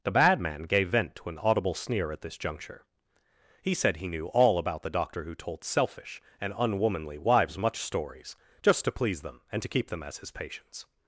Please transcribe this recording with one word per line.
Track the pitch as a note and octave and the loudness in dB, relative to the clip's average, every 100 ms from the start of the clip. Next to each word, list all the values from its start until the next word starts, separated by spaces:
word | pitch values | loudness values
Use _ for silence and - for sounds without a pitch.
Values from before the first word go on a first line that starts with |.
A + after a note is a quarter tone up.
The | - | 2
bad | G2+ D#3+ F3 | 6 6 6
man | E2 D2+ | 0 -4
gave | E2+ G2 F2+ | 2 2 4
vent | A2+ G2+ - | 2 0 -6
to | - | -10
an | D#2+ | 0
audible | A2 G#2+ F#2 | 4 4 2
sneer | E2 - A2+ D#2+ | -4 -2 -2 -2
at | D#2 | -4
this | - - | -10 -6
juncture. | E2 D#2 - - _ _ _ _ _ _ _ _ | -6 -6 -12 -16 _ _ _ _ _ _ _ _
He | - | -4
said | F3+ A2+ D#2+ | 2 0 0
he | F2+ | -6
knew | E2 D#2+ | -6 0
all | A#2+ B2 F2+ | 6 6 6
about | E2+ D#2 | 0 -4
the | E2 | -2
doctor | F2 D#2+ F2+ | -2 -2 -4
who | D#2+ | -10
told | E2 - D#2+ | -10 -10 -8
selfish | - - B2+ - - - _ _ | -2 0 0 -4 -16 -18 _ _
and | G2+ F#2+ | -6 -2
unwomanly | A#2 G2 G#2+ F2 D#2 D2 | 0 2 2 0 -6 -4
wives | F#2 A#2+ E2 F#2 | 4 4 4 0
much | A2 - | -2 -2
stories, | - F#2 D2 C2 - - _ _ | -6 -4 -6 -12 -16 -18 _ _
just | - F3 | 2 2
to | - | 0
please | - A#2 E2 | -2 -2 -2
them | D2 - _ | -8 -14 _
and | G#2 | -6
to | G#2 | -2
keep | C3 - | -2 -2
them | E2+ | -6
as | D2 - | -8 -12
his | - | -14
patients. | - D#2 - _ - - _ | -10 -10 -12 _ -18 -20 _